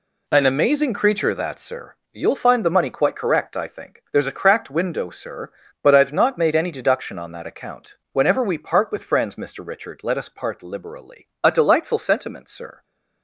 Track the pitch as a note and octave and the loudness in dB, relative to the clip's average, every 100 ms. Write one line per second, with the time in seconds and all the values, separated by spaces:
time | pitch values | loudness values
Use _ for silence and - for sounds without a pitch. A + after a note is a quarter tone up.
0 | _ _ _ D3 C3+ C3+ G3+ D4 C#4+ G#3 | _ _ _ 2 4 2 0 2 -2 0
1 | G#3 G#3 B2 F2+ D#2+ D2 - D#2+ - _ | 0 2 -2 -2 -6 -6 -8 -8 -12 _
2 | _ G#2 D#3+ C4+ A#3+ B3 F3+ F3+ C#3 - | _ -4 -4 2 2 2 2 0 0 0
3 | C#3+ - B2 D3+ - F#2+ E2+ - - - | -2 0 0 0 -2 -8 -8 -10 -16 -20
4 | _ C#3+ C3+ - F#3+ A3+ - C#3+ F#3 B2+ | _ 0 0 0 2 2 0 -4 -2 -4
5 | F2+ - E2+ C#2+ - _ _ _ C#3+ C#3 | -6 -8 -10 -10 -12 _ _ _ 6 6
6 | C3+ D3+ B3+ B3+ E3 D#3 F3 C#3 B2+ - | 6 4 2 2 0 2 -2 0 0 0
7 | - F#2+ E2+ E2+ E2 - A2+ D2 - - | -2 -8 -8 -10 -12 -12 -12 -12 -16 -20
8 | _ C3+ C#3+ A3 A3+ D#3+ - F3 A3 G3+ | _ 0 2 2 0 -4 2 2 2 -6
9 | - C#3 G#2+ G#2 F#2+ - E2+ D#2+ F2+ D#2 | 0 0 0 -6 -10 -10 -10 -10 -10 -8
10 | A2+ C3+ - - A#2 - F2 G2 F2 C#2+ | -4 -2 -4 -6 -6 -6 -10 -10 -10 -14
11 | B1+ - _ _ D#3+ E3+ D3+ C4+ - D3+ | -16 -20 _ _ 2 4 4 2 2 -4
12 | - G3+ - D2+ - - C2 - _ _ | 0 -2 -2 -12 -10 -10 -10 -16 _ _
13 | _ _ | _ _